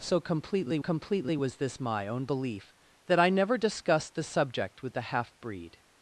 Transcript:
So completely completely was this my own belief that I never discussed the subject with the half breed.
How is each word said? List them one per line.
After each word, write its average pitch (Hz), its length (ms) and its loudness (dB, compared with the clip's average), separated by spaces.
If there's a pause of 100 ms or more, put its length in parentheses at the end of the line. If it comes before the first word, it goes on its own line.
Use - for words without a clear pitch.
So 180 180 2
completely 160 600 0
completely 170 580 -2
was 135 200 -2
this 131 240 -4
my 107 280 -2
own 123 180 -4
belief 131 480 -4 (320)
that 175 140 4
I 180 100 6
never 196 280 4
discussed 180 580 0
the 160 80 -2
subject 123 580 -2
with 131 120 -8
the 127 80 -2
half 120 380 -4
breed. 92 380 -10 (240)